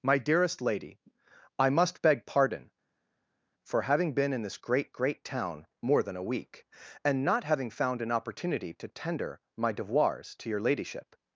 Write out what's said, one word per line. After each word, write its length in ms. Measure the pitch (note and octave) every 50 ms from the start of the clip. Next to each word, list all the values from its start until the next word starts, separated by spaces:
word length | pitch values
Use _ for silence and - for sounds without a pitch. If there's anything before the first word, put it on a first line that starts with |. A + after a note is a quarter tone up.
| -
My 140 | C3 C#3
Dearest 460 | C#3 A2+ C#3+ D#3 F3 F3+ E3 - - B2+
Lady, 340 | A#2+ G#2+ F#2+ E2 D2+ - _ _ - _ _ _ _ - - - - _ -
I 100 | C3+ C3+
must 320 | C#3 D#3+ F3+ F3 - -
beg 240 | - D#3+ D3 B2 _
pardon, 460 | - - C#3 C3+ B2+ G2 D2 B1+ - _ _ _ _ _ _ _ _ _ _ _ _ _ _ _ _ _ _ _
for 180 | - - A#2
having 320 | G#2 A#2+ C#3+ D3+ F3 D#3+ B2+
been 180 | C3 C#3 C#3
in 100 | C#3 A#2+
this 160 | A2 G2 - -
great 360 | - - A#2+ C#3 - _
great 340 | - - B2 C#3+ - _ _
town 420 | - C3+ B2+ G2+ F2 D#2+ D2+ D#2 _ _ _
more 220 | - B2 D3 C3 G#2
than 140 | G2 F#2
a 120 | F2+ F#2 G#2
week, 380 | B2+ G#2 - _ - - _ _ - - - - - - _
and 180 | C#3+ C#3 C3 C3
not 220 | D#3+ G#3 A#3+ F#3+
having 240 | D3+ D#3 C3+ C3 A2+
found 320 | - - C#3 B2+ B2+ A2+
an 100 | A#2+ A2+
opportunity 600 | A#2+ A#2 - A#2 G#2+ - - F3 D#3+ A#2+ G2 E2+ E2
to 160 | _ - -
tender 500 | _ - - E3 F3 C3 F#2+ D2+ C#2+ _ _ _ _
my 160 | - A#2 A2+
devoirs 640 | G#2 A2+ G2+ G2 A2+ C#3+ D3 G2 C#2 C2 - - - -
to 100 | - A2+
your 100 | G#2+ G#2
ladyship. 560 | G#2+ B2 C#3+ C3+ - - - - - _ - _ _ _ _